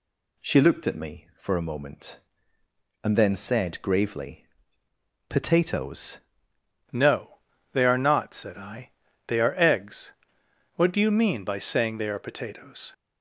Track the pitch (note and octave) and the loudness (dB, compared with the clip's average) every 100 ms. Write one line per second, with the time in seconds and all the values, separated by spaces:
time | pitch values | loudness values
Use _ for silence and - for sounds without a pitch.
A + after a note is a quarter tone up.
0 | _ _ _ _ - C#3+ D#3 - - - | _ _ _ _ 2 6 6 4 -4 -4
1 | D#2 D#2 _ _ - F2+ E2+ D2+ C#2+ D2+ | -10 -12 _ _ -4 -2 -2 -8 -10 -12
2 | - - _ _ _ _ _ _ _ _ | -12 -12 _ _ _ _ _ _ _ _
3 | G#2+ G#2+ G2+ G2+ - A#2+ F2+ - - F#2+ | 0 4 4 4 2 2 -2 -4 0 0
4 | G#2 - C#2 C#2 _ _ _ _ _ _ | 0 -4 -12 -14 _ _ _ _ _ _
5 | _ _ _ C#3 - E3+ E3 D#2+ C2+ D2+ | _ _ _ -2 2 2 2 -2 -4 -4
6 | - - _ _ _ _ _ _ _ B2 | -4 -6 _ _ _ _ _ _ _ 0
7 | C#3+ A2+ - - _ _ _ C#3 B2+ B2 | 2 2 -4 -20 _ _ _ 0 2 4
8 | C#3 C#3+ G#2 - G2+ F#2 G2 A2 B2 _ | 2 2 0 -8 -8 -12 -14 -14 -16 _
9 | _ _ - A#2 A#2 F3+ E3+ A2 G2+ - | _ _ -4 2 2 4 4 2 -2 -10
10 | - _ _ _ _ _ _ - F3+ F#3 | -10 _ _ _ _ _ _ 0 0 2
11 | G#3+ G#3 A3+ A#2+ F#2+ G2+ - C3 A2+ A2 | 2 2 2 0 -4 -2 0 0 0 -2
12 | G#2+ G#2 - - A2+ - F#2+ - - _ | -4 -4 -8 -10 -10 -10 -16 -12 -12 _
13 | _ _ | _ _